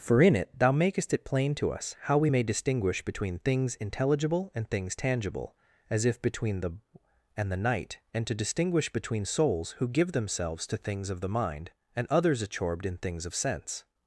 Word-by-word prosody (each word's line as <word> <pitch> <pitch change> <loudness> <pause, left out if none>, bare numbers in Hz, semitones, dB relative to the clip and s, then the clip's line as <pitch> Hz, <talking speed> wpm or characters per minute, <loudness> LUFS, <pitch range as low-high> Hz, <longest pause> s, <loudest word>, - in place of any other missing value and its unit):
For 120 0 +5
in 195 +3 +10
it - - -1
thou 125 0 +7
makest 180 +5 +2
it - - -1
plain 135 +1 +2
to 145 - 0
us - - -6
how 145 0 +3
we 150 0 +5
may 125 -4 +4
distinguish 110 -3 0
between 95 -4 -4
things 130 +1 +1
intelligible 150 - 0
and 115 -1 -5
things 100 -3 -2
tangible, 120 -9 -3 0.3
as 110 +2 +1
if 120 0 +2
between 110 -5 -1
the 90 -1 -5 0.6
and 105 -3 -2
the 90 - -2
night 120 +4 -1 0.2
and 115 0 -2
to 120 - -1
distinguish 160 - +1
between 110 -3 -3
souls 95 - +1
who 130 - +1
give 170 +9 +2
themselves 90 -9 -2
to 110 - -3
things 100 -2 -5
of 90 -2 -6
the 95 - -3
mind 90 -7 -3 0.2
and 120 0 -1
others 160 -8 +4
absorbed 90 -2 -3
in 90 -2 -4
things 90 -2 -6
of 85 - -9
sense. - - -2
115 Hz, 195 wpm, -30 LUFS, 95-135 Hz, 0.6 s, in